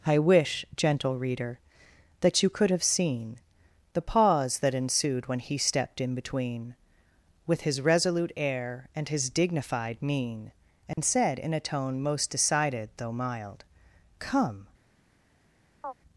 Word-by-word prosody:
I 150 Hz, -2 st, +4 dB
wish, 165 Hz, -1 st, +5 dB
gentle 135 Hz, -4 st, +1 dB
Reader, 125 Hz, -1 st, -5 dB, 0.6 s
that 180 Hz, -1 st, +5 dB
you 195 Hz, -, +4 dB
could 205 Hz, 0 st, +2 dB
have 180 Hz, -3 st, +1 dB
seen 120 Hz, -10 st, +1 dB, 0.5 s
The 170 Hz, -, -1 dB
pause 170 Hz, -, +3 dB
that 140 Hz, -2 st, +1 dB
ensued 130 Hz, 0 st, 0 dB
when 125 Hz, -1 st, -3 dB
he 140 Hz, +4 st, -6 dB
stepped 135 Hz, 0 st, 0 dB
in 125 Hz, -1 st, -3 dB
between, 120 Hz, -2 st, -6 dB, 0.7 s
With 170 Hz, -2 st, 0 dB
his 145 Hz, -4 st, -1 dB
resolute 170 Hz, +2 st, +3 dB
air, 130 Hz, -3 st, -4 dB
and 150 Hz, -1 st, -5 dB
his 145 Hz, -4 st, 0 dB
dignified 130 Hz, -7 st, -2 dB
mien, 120 Hz, -6 st, -4 dB, 0.4 s
And 155 Hz, 0 st, -5 dB
said, 205 Hz, -, +3 dB
in 150 Hz, +5 st, -5 dB
a 155 Hz, -, -1 dB
tone 135 Hz, -3 st, -4 dB
most 145 Hz, 0 st, 0 dB
decided 140 Hz, -6 st, +2 dB
though 115 Hz, -2 st, -8 dB
mild, 120 Hz, -4 st, -7 dB, 0.5 s
"Come! 100 Hz, -1 st, -2 dB
135 Hz, 135 wpm, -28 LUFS, 125-155 Hz, 0.7 s, wish